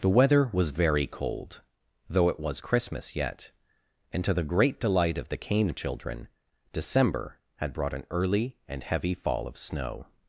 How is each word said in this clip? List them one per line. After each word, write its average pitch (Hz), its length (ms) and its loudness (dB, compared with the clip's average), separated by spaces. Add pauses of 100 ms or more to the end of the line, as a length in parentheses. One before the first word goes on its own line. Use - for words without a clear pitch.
The 95 80 4
weather 131 420 6
was 90 200 2
very 76 340 2
cold, - 560 -6 (480)
though 87 180 4
it 85 120 0
was 76 200 -2
Christmas - 600 -2
yet, - 340 -6 (600)
and 87 120 -2
to 95 100 0
the 85 80 2
great 92 360 2
delight 87 380 2
of 69 140 -6
the 73 80 -4
Kane 104 340 0
children, 58 560 -6 (440)
December 85 680 0 (180)
had 71 160 -4
brought 71 220 -4
an 67 160 -8
early 98 480 0 (100)
and 69 140 -8
heavy 87 320 -2
fall 60 340 -2
of 62 100 -10
snow. 58 500 -4 (220)